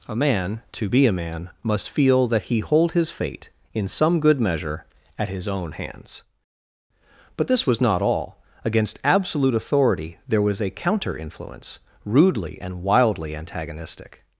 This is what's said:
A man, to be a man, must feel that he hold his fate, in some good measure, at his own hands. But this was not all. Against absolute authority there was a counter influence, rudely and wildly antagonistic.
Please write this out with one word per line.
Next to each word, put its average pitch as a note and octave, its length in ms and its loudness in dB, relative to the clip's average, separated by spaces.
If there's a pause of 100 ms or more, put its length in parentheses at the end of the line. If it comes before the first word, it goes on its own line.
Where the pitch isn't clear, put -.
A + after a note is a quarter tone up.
A A2 80 -8
man, A2 460 0 (100)
to G#2 160 -4
be B2 200 4
a G#2 60 4
man, E2+ 380 -4 (140)
must G#2+ 260 -2
feel C3 380 4
that A2+ 160 0
he A#2 160 0
hold D#3+ 320 2
his E3 180 0
fate, - 400 -6 (240)
in G2+ 140 -2
some E3 320 2
good D3 200 4
measure, E2 460 -2 (320)
at G2+ 120 -2
his F#2+ 180 -4
own F#2 240 -4
hands. - 520 -12 (1120)
But D3+ 100 0
this - 180 2
was A#2 140 2
not G2 220 2
all. F#2 360 -2 (260)
Against A2 400 0
absolute C#3+ 520 2
authority G#2+ 600 0 (100)
there G#2+ 140 2
was G#2 200 0
a G2 80 0
counter F3 480 -2
influence, - 640 -12 (240)
rudely A2+ 560 2
and F#2 240 -8
wildly G2 520 2
antagonistic. D#2 880 -10 (140)